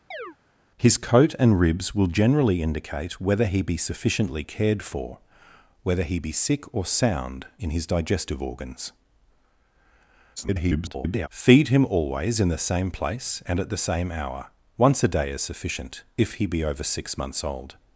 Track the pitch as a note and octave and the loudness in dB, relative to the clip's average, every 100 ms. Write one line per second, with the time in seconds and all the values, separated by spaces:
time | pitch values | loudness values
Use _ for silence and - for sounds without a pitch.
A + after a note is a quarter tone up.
0 | _ D#5+ G#4 D#4 _ _ _ _ A#2+ - | _ -12 -12 -16 _ _ _ _ 2 2
1 | - A#2+ D#3 - B2 F#2+ E2+ E2+ F#2+ G#2 | 4 6 6 4 4 6 4 2 -2 0
2 | F#2+ E2 A2 D3 B2 F2+ D#2+ D2+ - D2 | 2 4 4 4 2 2 0 -2 -6 -8
3 | D#2+ - F#2 G2+ G#2+ F#2+ F2 E2+ - E2 | -6 -4 0 2 2 0 0 -2 -4 -2
4 | A2+ - G#2 D#2 D2+ - G#2+ G#2 - C#2+ | -2 0 -2 -4 -8 -2 0 0 -4 -8
5 | B1 - _ _ - - _ _ F#2+ F2+ | -8 -12 _ _ -20 -20 _ _ -2 0
6 | D#2 F2 D#2+ - - C#3+ - A2 F2 - | 0 -2 -2 -4 -2 -2 -2 -4 -2 0
7 | B2 D#2 B1+ C2 - _ D#2+ E2 D#2+ F2 | 2 0 -4 -10 -14 _ -4 -2 0 -2
8 | D#2+ F#2+ - C2+ C2+ A#1+ B1+ C2 - _ | 0 -2 -2 -6 -6 -8 -12 -12 -14 _
9 | _ _ _ _ _ _ _ _ _ _ | _ _ _ _ _ _ _ _ _ _
10 | _ _ _ - - F#2 F2 D#2+ F2 C2+ | _ _ _ -8 -4 0 2 0 -2 -6
11 | D#2+ G#2 D#2 - - B2+ C3+ C3+ C3+ F#2 | -4 -4 -6 0 6 8 8 2 4 0
12 | C#2+ C2+ F2+ A2 F#2 D#2 - F2+ F#2 - | 0 -2 -2 2 0 0 -2 -2 -2 -4
13 | D2 A#2+ - - - F2+ - F2+ - E2+ | -4 -4 -8 -8 -4 -2 -2 -4 -2 -2
14 | F2+ E2 C#2 C2 - _ _ - B2+ C#3 | -2 -4 -6 -8 -12 _ _ 4 4 6
15 | G2+ E2 C#2+ C#2 - D2+ F2+ - C2 - | 2 2 -2 -4 -6 -6 -6 -8 -10 -14
16 | - - A2+ - G2 E2+ D#2 C#2+ D#2+ - | -10 0 0 0 -2 0 0 -2 -4 -4
17 | - - C2+ - D2+ C2+ C2+ - _ | -6 -6 -6 -4 -6 -6 -10 -20 _